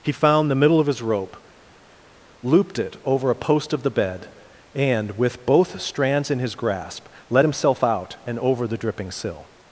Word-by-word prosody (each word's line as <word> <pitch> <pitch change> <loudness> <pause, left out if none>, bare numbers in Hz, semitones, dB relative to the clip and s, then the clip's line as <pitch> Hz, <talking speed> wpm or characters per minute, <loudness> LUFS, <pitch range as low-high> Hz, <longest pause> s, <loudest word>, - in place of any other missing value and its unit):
He 150 - 0
found 150 +1 +4
the 135 - +1
middle 150 +4 +5
of 155 - +2
his 135 -4 -1
rope, 105 -5 -3 1.0
looped 180 +9 +2
it - - -4
over 135 -1 +1
a 120 - +2
post 150 0 0
of 145 - -3
the 140 - +1
bed, 95 -6 -3 0.4
and, 115 -7 -1
with 125 0 -1
both 180 +7 +3
strands 140 +1 0
in 140 -3 0
his 125 -6 -4
grasp, - - -5 0.2
let 130 +5 +5
himself 140 -4 +1
out 110 -7 -1
and 120 -1 -5
over 125 -2 0
the 115 +1 -5
dripping 105 -4 -6
sill. 95 - -8
130 Hz, 185 wpm, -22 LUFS, 115-145 Hz, 1.0 s, middle